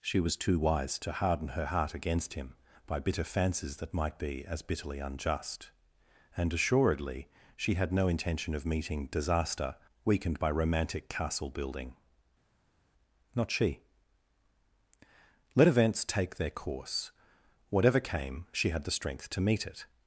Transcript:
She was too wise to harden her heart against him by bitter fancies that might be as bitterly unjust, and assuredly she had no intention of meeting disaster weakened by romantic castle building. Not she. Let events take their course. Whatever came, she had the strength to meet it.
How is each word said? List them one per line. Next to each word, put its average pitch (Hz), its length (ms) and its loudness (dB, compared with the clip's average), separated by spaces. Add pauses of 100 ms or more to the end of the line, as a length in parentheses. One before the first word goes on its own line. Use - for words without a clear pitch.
She - 180 0
was 85 160 0
too 90 240 2
wise 76 400 0
to - 120 -6
harden 85 380 0
her 76 180 -4
heart 85 260 -2
against 85 400 -2
him 65 220 -10 (320)
by 76 120 -2
bitter 87 240 -2
fancies 90 540 -2
that - 160 -8
might 78 240 -2
be 69 260 -6
as 85 200 -6
bitterly 73 340 -6
unjust, 69 720 -6 (640)
and 85 160 2
assuredly 76 800 2 (260)
she - 200 0
had 90 180 0
no 95 140 4
intention 82 480 0
of 71 100 -6
meeting 78 400 -2
disaster 78 680 0 (280)
weakened 92 360 2
by 80 100 2
romantic 80 580 0
castle 76 440 -4
building. 67 440 -6 (1400)
Not 117 120 0
she. - 320 0 (1700)
Let 123 140 10
events 113 360 6
take - 340 -2
their 80 120 -2
course. - 640 -8 (580)
Whatever 120 300 6
came, 71 520 -4
she - 180 0
had 78 140 -2
the - 80 -4
strength - 380 -6
to - 120 -2
meet 104 260 2
it. - 200 -14 (180)